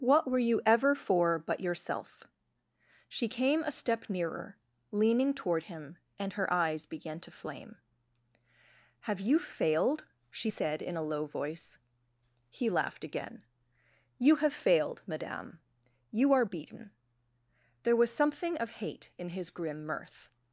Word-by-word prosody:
"What 275 +4 +5
were 255 0 +2
you 235 -2 +2
ever 235 +6 +6
for 175 -9 +3
but 160 - -3
yourself?" 175 -1 -2 0.8
She 235 - -1
came 260 +7 +2
a 300 -1 -2
step 230 -3 0
nearer, 185 +1 -4 0.4
leaning 230 +6 +4
toward 175 - -1
him, 165 -2 -11 0.2
and 195 -1 -3
her 195 0 -1
eyes 160 -3 +1
began 160 +1 -8
to - - -10
flame. - - -10 1.3
"Have 210 -4 -2
you 255 +11 +4
failed?" 260 - +1 0.2
she 220 - -1
said 155 -7 -1
in 175 - -4
a 155 -1 -2
low 150 0 -1
voice. 150 +2 -4 0.7
He 240 - -1
laughed 180 - -1
again. - - -7 0.7
"You 295 +5 +8
have 300 0 +2
failed, - - +2
madame. 160 0 -7 0.5
You 270 +6 +4
are 260 -3 +6
beaten." 200 +1 -6 0.9
There 235 - +5
was 235 0 +5
something 295 +5 +1
of 230 -1 -5
hate - - -7
in 175 - -7
his 175 0 -4
grim 155 -4 -6
mirth. 155 - -8
205 Hz, 145 wpm, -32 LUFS, 165-260 Hz, 1.3 s, You